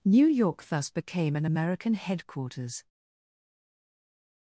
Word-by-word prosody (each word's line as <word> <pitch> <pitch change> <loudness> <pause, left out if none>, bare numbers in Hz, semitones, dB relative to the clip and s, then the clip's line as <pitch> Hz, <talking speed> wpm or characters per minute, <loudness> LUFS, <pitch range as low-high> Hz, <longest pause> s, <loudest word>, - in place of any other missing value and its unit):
New 225 +8 +8
York 230 - +3
thus 150 -3 -2
became 165 -2 -2
an 150 +1 -1
American 165 +7 0
headquarters. 135 - -5
170 Hz, 90 wpm, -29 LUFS, 150-195 Hz, -, New